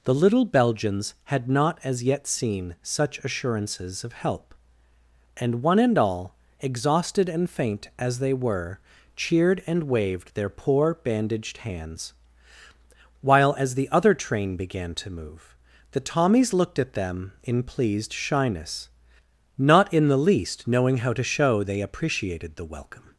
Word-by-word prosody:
The 130 - +2
little 205 - +5
Belgians 110 - +1
had 135 -3 -2
not 145 +5 +2
as 130 -2 -3
yet 140 +3 0
seen 95 -10 -3
such 150 -1 -2
assurances 105 -8 -4
of 120 0 -11
help, - - -6 0.8
and 120 0 -2
one 175 +7 +4
and 235 0 +5
all, 90 - 0 0.2
exhausted 155 - 0
and 175 +1 -1
faint 105 - -5
as 125 0 -2
they 135 +1 0
were, 100 -8 -3 0.4
cheered 175 +3 +2
and 170 +1 0
waved 100 -9 -2
their 100 -1 -3
poor 145 - +1
bandaged 110 -6 -4
hands; 80 - -10 1.1
while, 140 +1 +6
as 135 -2 -1
the 135 0 -1
other 190 +5 +6
train 100 - -4
began 90 -2 -8
to 100 - -7
move, 80 -6 -15 0.4
the - - -3
Tommies 205 +7 +3
looked 175 -4 +1
at 130 -1 -2
them 95 -1 -6
in 125 -1 -1
pleased 110 -4 -3
shyness, 90 - -2 0.7
not 170 +8 +7
in 155 -2 +5
the 135 -1 +4
least 195 +6 +1
knowing 125 +2 +2
how 120 +1 -1
to 125 +2 -2
show 125 -5 +2
they 100 0 -3
appreciated 95 - -5
the 85 - -11
welcome. 75 -3 -16
125 Hz, 150 wpm, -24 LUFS, 100-150 Hz, 1.1 s, not